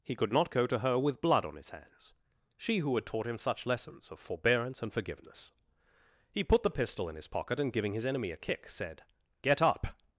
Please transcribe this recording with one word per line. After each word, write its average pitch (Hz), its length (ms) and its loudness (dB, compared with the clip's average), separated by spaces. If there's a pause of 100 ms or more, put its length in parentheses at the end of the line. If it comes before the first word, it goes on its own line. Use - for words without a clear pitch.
He 127 120 -4
could 107 180 2
not 160 160 4
go 127 180 2
to 127 120 0
her 123 180 2
with 135 240 0
blood 147 240 4
on 76 100 -8
his 73 140 -12
hands - 440 -16 (480)
she 233 160 0
who 143 160 0
had 110 140 0
taught 110 180 -2
him 117 140 -4
such - 260 -2
lessons - 460 -4
of - 80 -12
forbearance 120 640 0
and 110 100 -6
forgiveness. - 580 -6 (800)
He 202 120 -2
put 226 200 6
the 196 80 2
pistol 107 380 -2
in 78 80 -8
his 78 100 -12
pocket 104 320 -2
and 139 140 0
giving 104 220 0
his 113 100 -2
enemy 127 280 -2
a 76 40 -8
kick, - 320 -6
said, 82 360 -8 (380)
"Get 139 200 4
up!" - 340 2 (220)